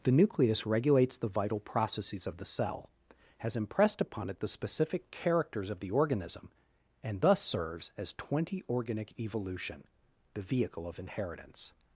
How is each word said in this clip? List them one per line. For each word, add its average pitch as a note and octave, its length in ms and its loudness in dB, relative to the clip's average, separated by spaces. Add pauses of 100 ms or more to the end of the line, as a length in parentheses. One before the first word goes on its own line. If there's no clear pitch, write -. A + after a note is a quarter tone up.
The B2+ 80 4
nucleus C3 540 4
regulates B2+ 520 4
the A#2+ 100 -2
vital G#2 320 -2
processes G#2+ 640 -2
of F2 120 -4
the F2 80 -10
cell, - 440 -2 (500)
has A#2 160 -2
impressed - 460 2
upon G2 300 -6
it - 80 -10
the G#2+ 80 -4
specific - 640 0
characters D#3 580 0
of G2+ 100 -6
the F#2+ 120 -6
organism, A#2 580 0 (540)
and G2+ 180 -2
thus F#3+ 180 6
serves E2+ 580 0
as - 160 -4
twenty E3 540 -4
ORGANIC A2+ 520 -4
EVOLUTION F#2+ 640 -6 (500)
the G#2 80 -8
vehicle F#2+ 460 -2
of E2+ 100 -10
inheritance. E2+ 760 -8 (220)